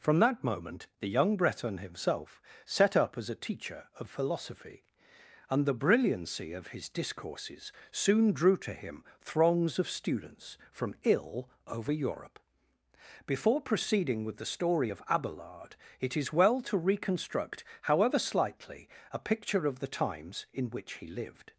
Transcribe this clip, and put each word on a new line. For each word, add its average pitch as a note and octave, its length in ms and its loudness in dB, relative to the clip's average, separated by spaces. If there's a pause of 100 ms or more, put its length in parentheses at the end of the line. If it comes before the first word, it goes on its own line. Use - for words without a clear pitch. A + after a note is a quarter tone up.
From D#3 160 4
that A#3 260 4
moment F2+ 440 -4 (120)
the G#2+ 80 -4
young D3+ 300 2
Breton B2 400 0
himself F2+ 640 -4 (240)
set - 320 4
up B2+ 220 2
as A2 100 -6
a A2+ 140 -8
teacher - 500 -8
of - 160 -10
philosophy, - 720 -6 (680)
and C#3 200 4
the B2+ 120 0
brilliancy B2 760 2
of F2+ 200 -10
his F#2 160 -10
discourses - 840 -8 (200)
soon A3 400 4
drew E3+ 260 4
to - 160 -8
him D2+ 300 -10 (160)
throngs E3 580 4
of F3+ 100 0
students - 720 -6 (140)
from G#2+ 320 -4
ill A2+ 460 0 (180)
over A2+ 240 -4
Europe. A2 480 -4 (880)
Before G#3+ 340 2
proceeding D3+ 640 0
with A2 140 -6
the - 160 -8
story E3 380 0
of G2 180 -6
Abelard F2+ 680 -4 (240)
it B2+ 160 -2
is C#3+ 160 -2
well G3+ 300 4
to - 140 -2
reconstruct, F3+ 880 -2 (200)
however G#3 360 4
slightly, - 680 -4 (240)
a A#2+ 60 -6
picture G#3 460 0
of C3 140 0
the - 160 -6
times E2+ 580 -4
in B2+ 180 -2
which G#2+ 240 -8
he - 120 -12
lived. G2 520 -10